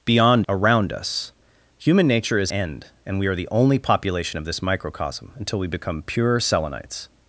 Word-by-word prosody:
Beyond 115 -1 +5
around 100 0 +3
us, - - -4 0.4
human 175 +2 +4
nature 115 -3 +2
is 95 0 0
end, 95 -7 -4 0.2
and 95 0 -4
we 100 - 0
are 95 - 0
the 90 -1 -6
only 130 +5 +4
population 90 -9 -1
of 80 - -8
this 85 - -4
microcosm - - -4
until 105 0 -5
we 90 - -4
become 80 -1 -6
pure 120 +1 +1
Selenites." 80 - -2
100 Hz, 175 wpm, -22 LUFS, 90-120 Hz, 0.4 s, Beyond